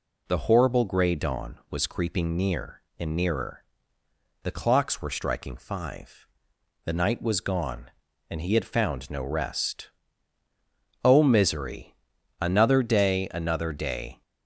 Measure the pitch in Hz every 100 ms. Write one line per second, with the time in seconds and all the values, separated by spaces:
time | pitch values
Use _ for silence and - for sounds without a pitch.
0 | _ _ _ 87 - 117 127 123 113 92
1 | 90 82 76 62 57 - _ 76 - -
2 | 85 92 82 85 98 78 - - _ _
3 | 82 82 90 71 53 - _ _ _ _
4 | _ _ _ _ 90 - 117 131 135 -
5 | 76 - 73 58 - 62 - 95 80 50
6 | - - _ _ _ _ _ _ - 82
7 | 90 117 117 98 - 92 71 60 57 _
8 | _ _ _ 80 87 110 - 120 98 65
9 | - 71 67 78 69 - - - - _
10 | _ _ _ _ _ _ _ _ _ _
11 | 127 139 147 110 92 76 65 53 - _
12 | _ _ _ _ 87 95 113 135 117 107
13 | 98 95 95 85 82 80 82 73 73 60
14 | 58 - _ _